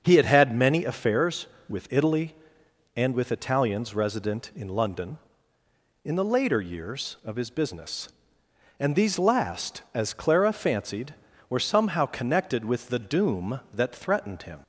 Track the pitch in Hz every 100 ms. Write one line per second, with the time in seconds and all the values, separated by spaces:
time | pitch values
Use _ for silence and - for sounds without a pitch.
0 | - 175 127 143 139 113 131 160 147 -
1 | 117 110 170 - - - - 101 - 131
2 | 156 156 160 - - _ _ _ _ -
3 | 127 123 123 113 - 131 120 101 113 104
4 | 107 104 104 107 - 170 98 98 110 90
5 | 90 151 _ _ _ _ _ _ _ _
6 | - 170 208 247 262 120 87 87 85 131
7 | - - - 110 117 - 151 87 76 -
8 | - _ _ _ _ _ _ _ 143 147
9 | 214 180 190 254 95 85 - - - 117
10 | 107 - - 165 208 214 180 107 - 101
11 | 143 - _ _ _ 127 - 214 214 165
12 | 143 - 120 170 - 123 107 120 - 120
13 | 107 151 202 95 90 131 - 107 127 -
14 | - 202 - 90 - 76